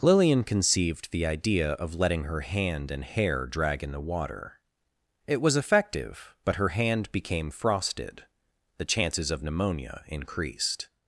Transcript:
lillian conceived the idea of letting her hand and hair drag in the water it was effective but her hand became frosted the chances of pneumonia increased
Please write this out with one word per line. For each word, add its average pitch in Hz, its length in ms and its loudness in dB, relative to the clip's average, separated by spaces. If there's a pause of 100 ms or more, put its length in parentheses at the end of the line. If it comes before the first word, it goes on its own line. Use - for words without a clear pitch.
lillian 165 400 6
conceived 90 680 2
the 82 160 0
idea 78 460 2
of 80 200 -6
letting 85 300 2
her 78 160 -4
hand 82 500 -2
and 69 140 -6
hair 73 420 0
drag 73 380 -2
in 69 80 -6
the 71 80 -8
water 80 600 -6 (680)
it 147 140 0
was 147 140 4
effective 135 800 0 (120)
but 90 100 2
her 92 140 2
hand 113 420 0
became 82 400 -2
frosted - 720 -2 (540)
the - 80 -6
chances 82 480 0
of 71 100 -2
pneumonia 78 640 -2
increased - 840 -6 (180)